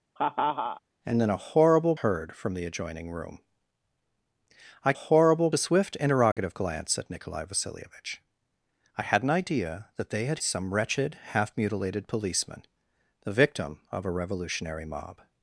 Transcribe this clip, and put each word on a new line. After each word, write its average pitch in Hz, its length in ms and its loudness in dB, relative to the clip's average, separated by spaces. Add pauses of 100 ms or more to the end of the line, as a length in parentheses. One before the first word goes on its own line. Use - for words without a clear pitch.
(1040)
And 117 160 2
then 110 100 4
a 92 60 2
horrible 160 600 4
heard 87 380 -2
from 98 200 -6
the 90 120 -4
adjoining 82 440 -8
room. 85 300 -10 (1400)
I 135 80 4
horrible 160 600 4
a 156 40 0
swift 185 400 0
interrogative 117 560 2
glance 82 460 -2
at - 120 -10
Nikolai 80 340 -8
Vasilievich. - 760 -8 (760)
I 110 60 -4
had 107 200 4
an 135 80 2
idea 110 680 -2
that - 120 -6
they 110 160 -2
had 151 140 -4
some 92 360 -4
wretched 135 400 0 (180)
half 104 240 0
mutilated 101 520 -2
policeman, - 560 -4 (580)
the 104 100 -6
victim 98 480 2 (120)
of 92 120 -6
a 98 60 -2
revolutionary 87 760 -6
mob. 76 360 -10 (220)